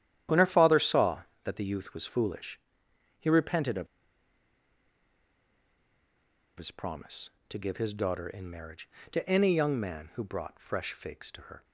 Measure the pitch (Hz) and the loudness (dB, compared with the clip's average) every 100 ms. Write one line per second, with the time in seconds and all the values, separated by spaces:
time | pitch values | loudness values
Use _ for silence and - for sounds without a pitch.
0 | _ _ - 160 180 185 160 156 - 147 | _ _ 0 4 6 8 8 8 6 4
1 | 98 78 - _ - 95 98 98 - - | 4 0 -12 _ -8 -6 -4 -4 -6 -12
2 | - 123 107 - - - _ _ _ _ | -4 -2 -2 -4 -12 -14 _ _ _ _
3 | _ _ 160 160 156 170 131 98 80 _ | _ _ 4 4 4 -2 0 -4 -6 _
4 | _ _ _ _ _ _ _ _ _ _ | _ _ _ _ _ _ _ _ _ _
5 | _ _ _ _ _ _ _ _ _ _ | _ _ _ _ _ _ _ _ _ _
6 | _ _ _ _ _ - 82 - 90 80 | _ _ _ _ _ -14 -12 -8 -8 -8
7 | - - - _ _ 101 98 90 110 104 | -12 -14 -14 _ _ -6 -6 -2 -4 0
8 | 98 87 87 101 92 85 82 80 - - | -2 -2 -6 -10 -10 -12 -14 -16 -20 -20
9 | - 165 170 190 196 165 147 131 98 80 | -4 -4 0 2 4 4 2 0 -2 -6
10 | 82 - 101 92 78 _ - 95 - - | -10 -8 -6 -6 -8 _ -6 -4 -4 -8
11 | 80 76 - - - - _ | -12 -12 -14 -14 -16 -18 _